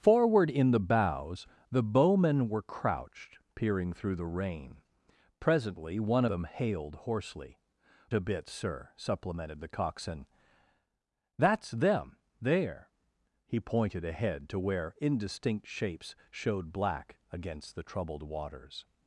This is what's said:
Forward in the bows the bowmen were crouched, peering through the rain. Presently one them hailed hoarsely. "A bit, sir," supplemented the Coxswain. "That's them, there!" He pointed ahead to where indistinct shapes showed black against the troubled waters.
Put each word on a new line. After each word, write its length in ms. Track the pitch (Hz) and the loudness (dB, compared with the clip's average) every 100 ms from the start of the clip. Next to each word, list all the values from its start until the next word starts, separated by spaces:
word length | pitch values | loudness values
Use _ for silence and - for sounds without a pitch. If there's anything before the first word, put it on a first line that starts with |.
Forward 480 | 214 233 233 214 170 | 8 8 8 6 6
in 220 | 139 131 | 6 6
the 80 | 117 | 6
bows 640 | 90 117 98 69 76 90 - _ _ | 4 4 4 0 -6 -10 -12 _ _
the 140 | 127 | 0
bowmen 680 | 110 120 165 196 170 143 117 | 4 6 6 6 4 4 2
were 140 | 107 | -2
crouched, 760 | - - 113 71 65 - - - _ | -4 -2 -2 -2 -6 -18 -20 -20 _
peering 400 | - 110 95 90 | -2 0 2 -2
through 220 | 85 101 | -2 -4
the 100 | 90 | -2
rain. 520 | 85 87 98 80 67 - _ _ _ _ _ _ | -4 -4 -4 -6 -12 -18 _ _ _ _ _ _
Presently 600 | - 160 110 87 80 101 | 2 2 0 -6 -6 -2
one 260 | 107 123 120 | 2 2 2
them 160 | 90 | 0
hailed 500 | 80 - 120 92 76 | -4 -4 -2 -2 -6
hoarsely. 640 | 76 - 110 - 76 67 - _ _ _ _ _ | -10 -6 -6 -6 -14 -16 -18 _ _ _ _ _
"A 60 | 107 | -2
bit, 260 | 90 90 - | 0 -4 -6
sir," 440 | - 104 71 - - | -6 -6 -6 -12 -10
supplemented 640 | - 101 92 85 78 76 | -4 -4 -4 -6 -8 -10
the 80 | 120 | -10
Coxswain. 600 | - 82 - - 78 67 _ _ _ _ _ _ _ _ _ _ - | -4 -4 -4 -10 -10 -12 _ _ _ _ _ _ _ _ _ _ 0
"That's 320 | 165 220 - | 2 2 -4
them, 460 | 117 175 202 69 _ _ _ | 0 2 2 -2 _ _ _
there!" 520 | 117 175 131 71 - _ _ _ _ _ _ | 0 2 0 -6 -16 _ _ _ _ _ _
He 120 | 117 | -4
pointed 460 | - 117 107 90 82 | 0 0 0 -2 -6
ahead 420 | 82 110 71 73 | -2 -2 -4 -6
to 100 | 98 | -4
where 340 | 95 92 80 - | -2 -2 -4 -4
indistinct 640 | 147 135 101 - 123 107 - | -2 -2 -4 -4 -4 -4 -6
shapes 480 | - 104 80 - - _ | -6 -4 -4 -14 -20 _
showed 420 | - - 101 82 | -6 -4 -2 -4
black 460 | 95 101 73 - - _ | -2 -2 -2 -10 -20 _
against 420 | 90 85 78 - | -10 -8 -10 -12
the 100 | - | -14
troubled 380 | - 98 85 76 | -8 -8 -6 -8
waters. 640 | 76 76 73 67 69 - - _ | -8 -8 -8 -12 -14 -16 -18 _